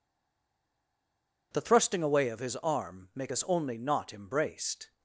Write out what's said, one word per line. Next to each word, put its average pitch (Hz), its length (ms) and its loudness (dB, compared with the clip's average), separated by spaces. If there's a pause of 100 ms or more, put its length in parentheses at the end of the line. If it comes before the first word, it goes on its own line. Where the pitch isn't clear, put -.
(1500)
The 147 60 2
thrusting 214 420 4
away 143 260 4
of 113 120 -6
his 123 160 -4
arm 92 580 -4
make 135 180 -6
us 123 160 -2
only 156 300 0
not 123 360 -2
embraced. 107 800 -4 (140)